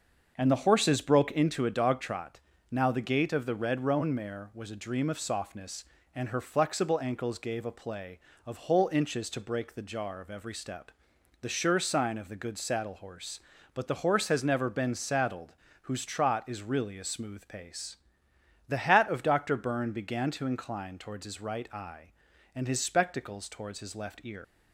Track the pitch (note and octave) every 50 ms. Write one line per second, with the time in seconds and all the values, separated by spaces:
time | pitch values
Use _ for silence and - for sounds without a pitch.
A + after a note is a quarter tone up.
0 | _ _ _ _ _ _ _ - C3 C3 C3 B2 - F#3+ G#3+ G#3+ - - C#3+ B2
1 | - - D3 C#3+ C#3 - - D#3 D3+ E3 - - B2 A#2 G2 A#2+ A#2 B2 C3+ B2+
2 | - - G#2+ F#2 E2 - - - _ _ _ _ _ _ B2 C3 C3 C3 A#2+ B2
3 | A2+ A#2 C3 C#3 D#3 D#3+ E3 C#3+ A#2+ B2 A#2 G#2 A#2 A#2 B2+ B2+ B2+ C#3 C#3 D3
4 | D#3+ D#3+ C#3 A#2 G#2+ G2+ G2+ G2+ G2+ G#2 G#2+ A2+ A2+ G2+ G#2+ G2+ - A2+ B2 B2+
5 | C3+ A#2+ A#2+ - - - A#2 G2+ F#2+ - - G2+ F#2+ F#2 - - - - _ _
6 | _ _ _ B2+ B2+ A#2 G#2+ B2+ - - - C#3+ D#3 D#3 - - F#3 E3 E3 D#3
7 | C3 B2+ B2 - B2 A#2+ A2+ - - A#2 A#2 A2+ G#2 A#2 - - - A2+ G#2+ G2+
8 | F#2+ F#2 F#2 - _ - - - _ A#2+ A2+ - - - E3 F3+ F#3+ - D#3 D3
9 | D3 - - A#2+ A2 - - A#2+ G2+ A2+ A#2 A#2 A2+ - - A#2 G#2 G2 G#2+ A2+
10 | G#2 G2 F#2 F#2 F#2+ F2 G#2 G2+ F#2+ A2+ G#2+ - - - F#2+ E2+ - - _ _
11 | _ _ _ _ _ _ _ _ - - - - - E3+ F3 F#3 F3+ - - D3+
12 | B2+ A#2 A2 A2 G#2 F2+ A2 F#2+ - A#2 G#2+ - - - B2 A2+ G#2+ G#2 F#2 -
13 | G2+ F#2+ F2+ F2 - - - - - - - - - _ _ C3 B2+ - C#3+ -
14 | - E3+ G3 G#3 - - D#3 C3+ A#2+ D3 C#3 B2+ C3 B2 G#2 C#3 B2+ B2 A#2+ -
15 | - - C#3 C3+ C3 A#2+ F#2+ F2 E2 - - _ _ _ - _ _ - C3 B2
16 | - - - - D3+ C3+ A#2 A2+ - - A#2+ G#2 G2+ G#2+ C3 C#3 A#2 G2+ G2 F#2+
17 | F#2+ - - - A2+ G#2 G2+ F#2+ - - - G2 F2 E2+ - - - - - _
18 | _ _ _ _ _ _ _ _ _ _ _ _ _ - C3+ B2+ G2 D#3+ F3+ G#3+
19 | A3 G#3+ D#3+ B2+ - D#3 C#3+ C#3+ - - C#3+ G2+ - B2 A#2+ A#2+ A#2+ A#2 G#2 A2+
20 | G2+ - A#2+ A#2 B2+ D3 - - C#3 C3 B2+ A#2+ - - A#2 G2+ F#2+ F#2 F#2 F2+
21 | - G#2+ G#2 G2 - G#2+ G2 G2 G#2 G#2+ A2 A#2 A#2+ - - G#2 G2 E2+ E2 D#2
22 | D#2+ F2+ _ _ _ _ _ _ _ _ _ C3 B2+ A#2+ C3 A#2+ - - - F3
23 | F3+ F3+ - C3 - - G2+ G2+ - - - - G#2+ G#2 G2+ - G#2 G2 F#2+ A2
24 | G#2 G2+ - - - A#2 G#2+ F#2+ E2 _ _ _ _ _